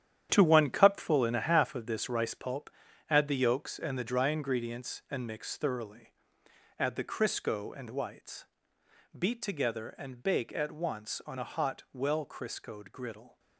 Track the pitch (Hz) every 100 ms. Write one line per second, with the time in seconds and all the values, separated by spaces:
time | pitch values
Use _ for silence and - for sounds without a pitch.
0 | _ _ _ - 165 156 147 - 196 196
1 | - 147 117 117 120 165 127 127 113 110
2 | - 120 113 - 131 135 - _ - -
3 | _ 151 143 139 120 123 - - 147 131
4 | 117 127 135 156 139 127 117 120 - -
5 | _ 135 120 110 - - 147 127 107 107
6 | - _ _ _ _ - _ - 131 123
7 | 123 - 220 - - 107 104 - 127 135
8 | 110 117 - - - _ _ _ _ -
9 | _ 127 190 233 - 151 123 110 113 -
10 | 139 123 190 165 113 170 151 151 165 107
11 | 107 - - 131 120 - 143 135 - 127
12 | 139 156 147 - 123 - - 104 101 -
13 | 123 107 123 _ _